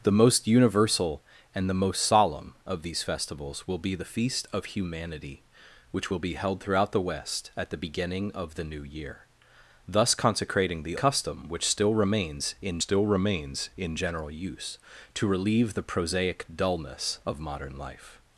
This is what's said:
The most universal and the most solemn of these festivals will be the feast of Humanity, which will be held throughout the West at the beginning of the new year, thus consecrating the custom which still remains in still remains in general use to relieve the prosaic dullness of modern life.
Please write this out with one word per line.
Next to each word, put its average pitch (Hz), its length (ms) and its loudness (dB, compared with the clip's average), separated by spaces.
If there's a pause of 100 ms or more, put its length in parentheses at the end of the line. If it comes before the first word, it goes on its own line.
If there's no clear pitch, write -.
The 104 80 6
most 113 360 6
universal 107 720 4 (320)
and 92 160 0
the 95 60 0
most 95 280 0
solemn 104 520 4 (100)
of 90 160 -6
these 80 220 -6
festivals 76 640 -6
will 92 100 -2
be 95 160 -2
the 82 200 -8
feast 120 380 -2
of 98 140 -4
Humanity, 82 760 -8 (480)
which - 200 -4
will 92 100 -2
be 90 160 -4
held 95 280 -2
throughout 98 300 2
the 104 80 2
West - 560 -6
at 90 120 -6
the - 80 -6
beginning 90 540 -4
of 85 240 -8
the 90 80 -6
new 76 200 -8
year, 71 440 -12 (600)
thus 104 260 4
consecrating 95 680 2
the 82 120 -6
custom 85 560 0
which 85 180 -2
still 104 260 4
remains 98 680 0
in 87 180 -4
still 98 280 2
remains 92 720 0
in 85 180 -4
general 82 340 -4
use 80 480 -8 (360)
to 110 140 0
relieve 104 460 2
the - 140 -6
prosaic 90 640 -2
dullness 82 720 -2
of - 140 -4
modern - 380 -8
life. - 420 -14 (180)